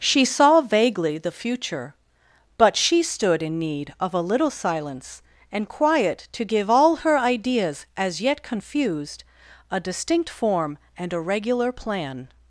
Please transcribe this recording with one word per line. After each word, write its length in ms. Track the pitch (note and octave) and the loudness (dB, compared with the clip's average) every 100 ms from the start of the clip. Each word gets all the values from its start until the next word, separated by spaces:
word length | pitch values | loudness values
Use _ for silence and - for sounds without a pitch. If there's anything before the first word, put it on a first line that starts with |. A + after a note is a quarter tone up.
She 220 | - C#4+ | 2 2
saw 360 | B3+ - C#4+ D#4+ | 2 4 6 6
vaguely 580 | B3+ G#3+ B3 F#3+ D#3+ D#3 | 4 2 2 2 -2 -2
the 120 | E3+ | -6
future; 600 | - A#3 B3 - D3+ B2 _ _ _ _ _ _ - | -6 -6 -6 -6 -8 -10 _ _ _ _ _ _ 4
but 180 | A3 | 4
she 280 | - - E4+ | 4 2 2
stood 400 | E4 - G3+ D#3+ | 0 -2 0 0
in 160 | D#3 E3 | 0 -4
need 340 | D#3+ D3 C#3+ - | -4 -6 -8 -6
of 160 | F#3 | -4
a 120 | F3+ E3+ | -2 -2
little 220 | A#3+ D#4 | 0 0
silence 720 | - F#3+ D#3+ D3 C3 - - _ _ _ | -2 -4 -2 -6 -12 -14 -20 _ _ _
and 180 | G#3 G#3 | -8 -8
quiet 580 | - D4+ D#4 F#3 - - | 0 2 4 0 -2 -10
to 200 | - G#3+ | -8 -2
give 200 | A3 G3+ | 0 4
all 240 | A#3+ D#4 | 6 6
her 240 | D#4+ D#4+ D4 | 4 2 2
ideas, 640 | B3 B3 B3 B3 F3 C#3+ - | 2 0 0 0 -2 -4 -12
as 240 | - F#3+ D#3+ | -4 -4 -2
yet 220 | A#3+ C#4+ | -2 -2
confused, 840 | - G#3+ - D4 B3+ D#3 D3 - - _ - - _ | -6 -8 -4 -2 0 -2 -6 -14 -20 _ -20 -20 _
a 100 | F#3+ | -6
distinct 480 | F3+ F3+ - E4+ E4 | -4 -8 -2 -2 -2
form 520 | - A3+ F3+ D3+ D3 _ - | -2 0 0 -2 -6 _ -10
and 160 | F3 | -6
a 80 | E3+ | -4
regular 500 | E3 G#3 G#3+ B3 B3 | -2 -4 -2 -2 -2
plan. 600 | B3 A3+ G3 C#3+ C3 B2+ _ _ | -4 -6 -6 -6 -10 -14 _ _